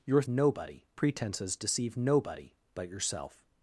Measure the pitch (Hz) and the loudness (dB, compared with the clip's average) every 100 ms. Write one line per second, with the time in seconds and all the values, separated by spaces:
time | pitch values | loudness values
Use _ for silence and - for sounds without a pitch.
0 | - 139 127 123 143 113 82 - _ - | 4 4 4 4 4 2 -10 -14 _ 0
1 | 147 - 110 - 95 - 107 - 120 123 | 0 0 -4 -4 -6 -4 -4 -2 -2 -2
2 | 123 143 95 78 69 _ _ - 90 95 | 4 2 2 -10 -14 _ _ -8 -8 -4
3 | - 92 69 - _ _ | -4 -4 -8 -14 _ _